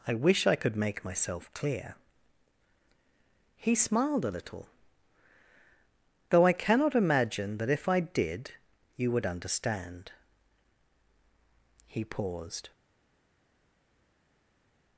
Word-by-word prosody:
I 120 - 0
wish 175 - +4
I - - +6
could - - -2
make 105 -1 -3
myself 90 -2 -3
clear." - - -5 1.6
He 230 +1 +1
smiled 245 +6 +2
a - - -2
little. - - -11 1.6
"Though 175 -1 +8
I 180 - +7
cannot 255 - +2
imagine 120 - +1
that 115 +4 -4
if 150 +5 0
I 185 0 +4
did 160 - -4 0.4
you 125 -1 -1
would 120 -2 0
understand." 90 0 -5 1.7
He 110 - -7
paused. 90 -6 -8
120 Hz, 95 wpm, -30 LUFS, -, 1.7 s, Though